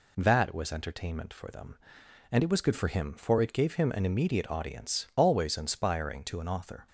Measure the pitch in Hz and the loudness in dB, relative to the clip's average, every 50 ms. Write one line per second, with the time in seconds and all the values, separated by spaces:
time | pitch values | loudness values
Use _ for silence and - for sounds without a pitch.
0 | _ _ _ 101 87 107 117 127 104 - - 82 78 - - 80 - 82 - - | _ _ _ 2 6 6 6 6 4 0 -2 -6 -4 -4 -6 -6 -6 -8 -8 -6
1 | - 85 82 80 80 78 - - - - - - - - - _ - - - - | -6 -4 -4 -6 -8 -10 -12 -14 -14 -12 -12 -12 -14 -14 -16 _ -20 -20 -20 -20
2 | - - - - - _ - 120 156 170 196 180 - - 120 - - 87 - 95 | -20 -20 -20 -20 -8 _ 2 2 4 4 0 2 2 0 2 2 -2 0 0 0
3 | 76 71 69 - - - 117 110 113 - - - 139 156 - - 160 135 - 101 | -2 -2 -8 -8 2 2 4 4 4 2 2 0 0 0 2 0 0 0 2 0
4 | 92 92 92 113 160 185 131 95 80 - 76 80 80 - - - - - - - | 0 0 2 0 0 2 0 -2 -2 -2 -4 -4 -4 -6 -8 -10 -8 -6 -6 -6
5 | - - _ - 156 185 156 98 82 76 - - 78 - - - - 98 87 80 | -6 -2 _ 4 4 6 6 4 0 0 -2 -4 -4 -6 -4 -2 0 0 0 0
6 | 78 73 - 67 69 - - 85 82 85 95 85 82 - - - - _ | -2 -6 -6 -8 -10 -8 -8 -6 -4 -4 -4 -6 -6 -10 -16 -18 -16 _